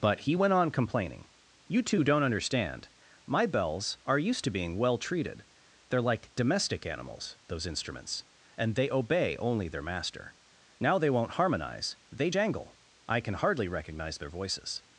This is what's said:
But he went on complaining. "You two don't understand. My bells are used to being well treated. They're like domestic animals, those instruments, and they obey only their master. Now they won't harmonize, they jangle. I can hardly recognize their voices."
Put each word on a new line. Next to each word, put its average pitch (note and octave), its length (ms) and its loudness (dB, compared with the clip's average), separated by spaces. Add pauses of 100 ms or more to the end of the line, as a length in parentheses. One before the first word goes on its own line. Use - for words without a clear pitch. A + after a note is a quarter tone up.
But G#2 200 4
he D3+ 140 2
went F#3+ 200 4
on F3 180 4
complaining. G2 560 -2 (400)
"You G#3+ 160 2
two D#3+ 220 4
don't D3 180 6
understand. G2+ 640 0 (380)
My F3 200 0
bells F#2+ 600 -2
are C#3+ 220 2
used B3 180 -2
to B2+ 60 0
being F2 260 -2
well A#2+ 200 4
treated. D3 460 -4 (460)
They're B2 200 2
like - 280 -2
domestic B2+ 480 2
animals, B1+ 500 -8 (140)
those E2+ 180 -4
instruments, - 560 -8 (320)
and A2+ 200 0
they C3 140 2
obey C3 480 2
only G#2+ 300 0
their D2+ 140 -6
master. - 540 -6 (420)
Now D#3+ 220 2
they D3+ 100 4
won't A#2 220 2
harmonize, E2 640 0 (160)
they C#3 180 -2
jangle. F#3 480 -2 (320)
I A#2 140 2
can G#2+ 140 -4
hardly C#3+ 340 0
recognize D#2+ 480 -6
their D2 140 -10
voices." - 520 -6 (160)